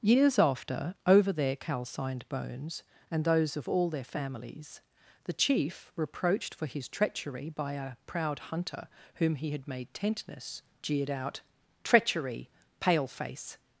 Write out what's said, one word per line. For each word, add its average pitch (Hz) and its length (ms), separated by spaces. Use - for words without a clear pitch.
Years 254 360
after, 139 560
over 196 260
their 143 240
calcined 131 720
bones 131 540
and 160 120
those 160 320
of 147 140
all 180 220
their 143 120
families, 135 760
the 170 80
chief, - 640
reproached 175 600
for - 100
his 143 240
treachery 139 640
by 143 220
a 135 240
proud 156 320
hunter - 480
whom 160 200
he 143 160
had 139 160
made 127 260
tentness, - 720
jeered 139 300
out, 135 300
"Treachery? 131 680
pale 160 260
face! - 540